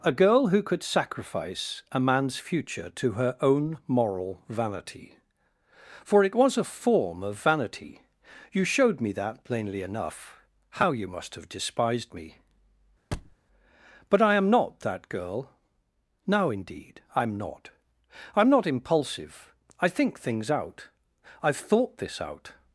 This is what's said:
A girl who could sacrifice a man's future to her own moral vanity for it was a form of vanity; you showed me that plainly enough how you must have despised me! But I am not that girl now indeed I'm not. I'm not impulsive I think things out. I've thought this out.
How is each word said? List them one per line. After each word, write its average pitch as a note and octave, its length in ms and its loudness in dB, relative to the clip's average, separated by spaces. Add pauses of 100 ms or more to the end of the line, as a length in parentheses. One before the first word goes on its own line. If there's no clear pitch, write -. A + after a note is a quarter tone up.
A E3 80 2
girl G#3 360 6
who G3+ 160 2
could F3+ 180 -2
sacrifice - 1080 -4
a C3+ 80 -2
man's C3 380 2
future - 580 -6
to B2+ 160 -2
her B2 280 -2
own D3 380 2 (100)
moral F#2+ 640 -2
vanity G#2+ 720 -8 (840)
for G3+ 200 6
it G3 100 2
was B3 240 4
a A3 60 0
form G#2 580 0
of G2+ 160 -6
vanity; B2+ 680 -2 (500)
you F#3+ 100 2
showed G3+ 380 2
me G#2 100 0
that G2+ 320 -6
plainly G2+ 380 -4
enough F#2+ 580 -8 (420)
how F#3 100 4
you G#2+ 140 -4
must F2+ 300 -12
have - 140 -16
despised A#2 640 -2
me! D#2+ 240 -14 (1700)
But G3+ 120 4
I G#3 140 6
am G3 140 2
not G#3+ 320 2
that - 260 -6
girl F#2+ 440 -8 (760)
now G3 220 2
indeed G2 520 -10 (140)
I'm A2+ 220 0
not. F2 320 -10 (680)
I'm A3 140 6
not C4+ 180 4
impulsive C3 840 -2 (260)
I F3+ 80 2
think A3+ 320 0
things A2+ 320 -2
out. A2 380 -4 (520)
I've - 300 -2
thought A#3 280 0
this - 220 -10
out. D2+ 340 -12 (200)